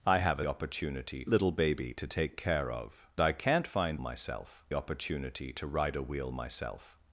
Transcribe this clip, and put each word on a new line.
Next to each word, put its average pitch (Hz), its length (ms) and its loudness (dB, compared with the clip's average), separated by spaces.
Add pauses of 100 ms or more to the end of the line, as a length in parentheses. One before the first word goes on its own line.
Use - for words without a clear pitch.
I 92 120 6
have 85 220 2
a 73 60 2
opportunity 69 840 -4
little 95 240 6
baby 76 420 2
to - 140 -6
take 80 300 0
care 71 340 0
of, 58 480 -10
I 80 140 6
can't 151 340 2
find 80 340 0
myself 60 760 -6
opportunity 69 840 -4
to - 120 -6
ride 73 300 0
a 69 60 -2
wheel 65 280 -4
myself. 60 680 -6 (140)